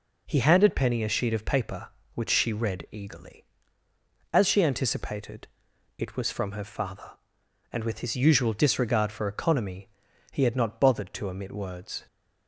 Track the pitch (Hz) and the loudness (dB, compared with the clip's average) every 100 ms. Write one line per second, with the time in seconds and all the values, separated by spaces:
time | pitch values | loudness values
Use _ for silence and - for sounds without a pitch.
0 | _ _ - 143 135 180 196 - 131 117 | _ _ -2 2 6 6 6 4 0 2
1 | 107 - 120 110 - 139 - 92 - - | -2 -2 0 0 0 -2 -2 -8 -12 -20
2 | _ - 120 - 120 107 113 95 - 107 | _ -6 -2 0 0 0 -2 -2 -8 -10
3 | 101 85 76 - _ _ _ _ _ _ | -10 -12 -16 -20 _ _ _ _ _ _
4 | _ _ _ 170 202 208 160 127 127 120 | _ _ _ 2 4 4 2 2 -2 -2
5 | - 104 - 117 - _ _ _ _ - | -4 -6 -8 -14 -16 _ _ _ _ -8
6 | 113 - 117 - 101 104 98 - 95 95 | -6 -4 -4 -4 -4 -4 -8 -6 -6 -6
7 | - - _ _ _ _ _ 113 113 107 | -16 -20 _ _ _ _ _ -4 -4 -4
8 | 117 123 143 143 117 107 147 - 113 117 | -6 2 4 4 2 2 2 2 0 2
9 | 104 - 104 - - 143 101 92 - _ | 0 -2 -4 -2 0 0 -2 -8 -14 _
10 | _ _ _ - 127 120 113 - 135 117 | _ _ _ 0 0 2 -2 4 4 4
11 | 95 - 101 92 95 104 95 90 - - | -4 -6 -6 -6 -6 -6 -6 -8 -10 -14
12 | - _ _ _ | -14 _ _ _